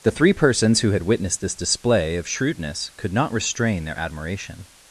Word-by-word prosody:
The 110 - +4
three 170 - +5
persons 115 - +4
who 110 - +2
had 100 -3 0
witnessed 95 -2 0
this 95 -2 -3
display 90 -1 +1
of 85 -1 -6
shrewdness 105 - -3
could - - -7
not - - +1
restrain 110 -8 -1
their 80 -1 -8
admiration. 80 +4 -8
100 Hz, 185 wpm, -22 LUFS, 85-115 Hz, -, three